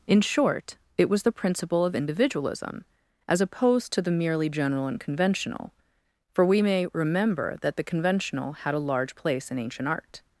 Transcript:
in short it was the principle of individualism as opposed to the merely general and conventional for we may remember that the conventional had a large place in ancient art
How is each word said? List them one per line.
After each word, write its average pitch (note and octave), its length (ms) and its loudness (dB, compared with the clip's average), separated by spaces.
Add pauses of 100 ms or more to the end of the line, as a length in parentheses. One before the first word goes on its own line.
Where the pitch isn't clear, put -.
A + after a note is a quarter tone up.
in G3+ 140 6
short - 560 0 (200)
it F3+ 120 4
was G3+ 140 0
the A#3 80 4
principle F3 540 0
of F3+ 100 -2
individualism D3+ 880 -2 (420)
as F3 140 2
opposed B3 520 2
to - 80 0
the F3 100 -2
merely D#3+ 380 0
general C#3 380 0
and C3+ 120 -6
conventional E3 760 -2 (600)
for F#3 120 4
we G3 160 4
may F#3+ 320 2
remember E3 680 0
that D3 140 -2
the D#3 80 -4
conventional D#3+ 680 -2
had D3 200 -4
a D3+ 60 0
large C3+ 360 -2
place C3+ 360 -4
in B2+ 80 -4
ancient B2+ 280 -6
art - 340 -6 (180)